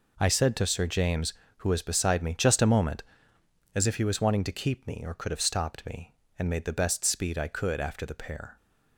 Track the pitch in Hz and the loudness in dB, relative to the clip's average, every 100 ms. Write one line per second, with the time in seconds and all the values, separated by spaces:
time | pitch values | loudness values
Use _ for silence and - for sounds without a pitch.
0 | _ - 95 - 131 113 95 - 87 - | _ 0 2 4 2 2 0 0 0 2
1 | 87 82 80 - _ _ 98 85 - 87 | 2 2 -2 -6 _ _ 0 0 0 0
2 | 95 90 82 80 - - 110 113 80 - | 2 2 0 2 4 6 6 4 2 -4
3 | - _ _ _ _ _ _ 101 104 - | -14 _ _ _ _ _ _ -2 0 0
4 | 107 101 110 104 95 - 139 127 - 85 | 0 2 2 2 -2 -4 -4 -4 -8 -8
5 | 82 87 - - - 98 80 - - 87 | -8 -6 -6 -2 -2 0 -4 -6 -10 -10
6 | 85 _ _ - 90 85 82 80 87 - | -12 _ _ -4 -2 -2 -2 -2 0 0
7 | - - 90 80 76 - 98 76 73 - | -2 -2 -4 -2 -4 -4 -2 -2 -4 -6
8 | 76 78 - 78 78 - _ _ _ | -10 -10 -10 -12 -12 -18 _ _ _